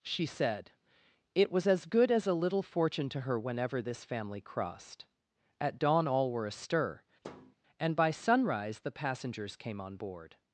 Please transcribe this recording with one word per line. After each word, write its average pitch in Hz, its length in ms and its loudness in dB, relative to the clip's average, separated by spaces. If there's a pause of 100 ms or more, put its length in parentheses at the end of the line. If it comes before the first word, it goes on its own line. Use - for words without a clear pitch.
She - 220 -2
said, 110 460 -2 (640)
"It 190 160 4
was 185 160 2
as 190 180 4
good 233 240 4
as 233 160 2
a 190 80 2
little 180 300 0
fortune 160 460 0
to 139 120 -4
her 123 180 0
whenever 123 420 -2
this 113 220 -6
family 104 380 -6
crossed." - 640 -8 (540)
At 143 180 -2
dawn 156 300 4
all 131 240 2
were 113 160 -2
astir, 104 560 -2 (760)
and 160 160 0
by 160 160 4
sunrise 143 680 0
the 139 120 -6
passengers 127 640 -6
came 104 240 -8
on 98 160 -10
board. 92 420 -10 (160)